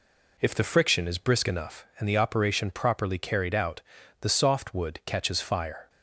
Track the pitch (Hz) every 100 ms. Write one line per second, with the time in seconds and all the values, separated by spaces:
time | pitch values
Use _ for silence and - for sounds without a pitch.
0 | _ _ _ _ - - 107 170 160 -
1 | 87 87 - 123 - 87 76 - - -
2 | 104 104 110 113 104 - 101 - 123 113
3 | 98 92 - 104 90 107 85 80 _ -
4 | - _ 110 - 139 135 - 90 82 78
5 | - 98 - 90 - 92 80 76 - _